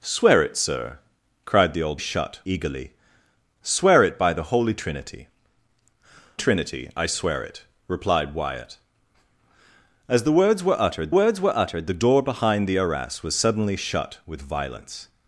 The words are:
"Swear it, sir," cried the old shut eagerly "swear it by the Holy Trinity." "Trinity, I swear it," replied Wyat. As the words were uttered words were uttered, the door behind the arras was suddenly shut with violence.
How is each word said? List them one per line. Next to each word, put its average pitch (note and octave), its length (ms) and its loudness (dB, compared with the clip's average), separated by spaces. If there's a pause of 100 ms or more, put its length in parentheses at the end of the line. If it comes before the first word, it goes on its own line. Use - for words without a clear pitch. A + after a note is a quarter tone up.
"Swear D#3 380 4
it, - 160 -2
sir," B1 400 -6 (480)
cried F2+ 300 4
the E2 80 -2
old D2+ 180 -4
shut - 460 -6
eagerly D2+ 480 -6 (720)
"swear F3 400 6
it F2 160 2
by F2 140 2
the E2 100 -4
Holy A#2 320 0
Trinity." - 540 -10 (1080)
"Trinity, D2+ 580 -2
I E2+ 120 -2
swear D2+ 360 -4
it," - 220 -16 (240)
replied E2+ 440 0
Wyat. C2+ 440 -8 (1300)
As A#2+ 160 2
the D3+ 80 0
words F#3 320 4
were F3+ 180 2
uttered E2 300 -2
words G3+ 300 2
were F#3 180 0
uttered, F2 280 -2
the F#2+ 80 -4
door B2 300 4
behind A2 440 0
the F#2+ 120 0
arras D2 440 -4
was E2 120 -6
suddenly G#2+ 420 0
shut - 480 -6
with D2+ 160 -12
violence. C#2 680 -10 (180)